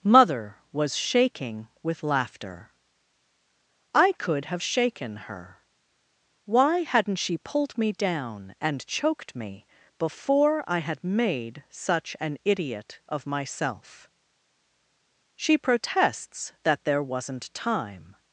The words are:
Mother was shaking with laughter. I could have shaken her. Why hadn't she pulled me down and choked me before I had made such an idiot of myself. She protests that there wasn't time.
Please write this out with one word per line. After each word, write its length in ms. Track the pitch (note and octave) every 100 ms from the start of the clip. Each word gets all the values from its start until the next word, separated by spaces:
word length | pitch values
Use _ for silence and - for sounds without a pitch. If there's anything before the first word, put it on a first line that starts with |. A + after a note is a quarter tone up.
Mother 540 | G3+ B3+ G#3+ B2+ G#2+ - _
was 240 | C#3+ D3
shaking 720 | - - A#3+ B3+ - B2+ A2 A2 _
with 180 | D#3+ D#3+
laughter. 720 | D3+ C#3 A#2+ - G2+ F2+ G#2+ _ _ _ _ _ _ _ _ _ _ _ _
I 200 | - G4+
could 320 | - - C#3+
have 180 | C3+ F3+
shaken 540 | - - A#3+ - A#2+ G#2 -
her. 300 | G2 F2+ F2+ _ _ _ _ _ _ _ _
Why 340 | - A3+ C#4 F4
hadn't 380 | D#4+ A#3+ G#3 F#3+
she 200 | - E3+
pulled 400 | - D4 C#4+ -
me 140 | A3
down 640 | G3 G3 E3 B2 G#2 G2 -
and 240 | D#3 C#3 -
choked 480 | - D4+ D#4 -
me 300 | B2+ G#2+ G2 _ _ _ _
before 640 | D#3+ - - C#4 D4 D#4
I 140 | - F3
had 240 | D#3 D3+
made 600 | F3+ G#3 A#3 C3+ A#2 B2 _
such 460 | - - E3+ - -
an 180 | D#3+ D3
idiot 560 | G3+ G3 D3 G#2 - - _
of 160 | D3
myself. 840 | C#3+ C#3+ C3+ - C#3+ G2 - - - _ _ _ _ _ _ _ _ _ _ _ _
She 220 | - - D4+
protests 960 | - A#3+ - F#4+ G3 - - - - _
that 220 | E3 D3
there 180 | - C#3+
wasn't 500 | C#3 B2+ - C3 -
time. 600 | - A#3 G#3 G#2+ F#2+ F2 - _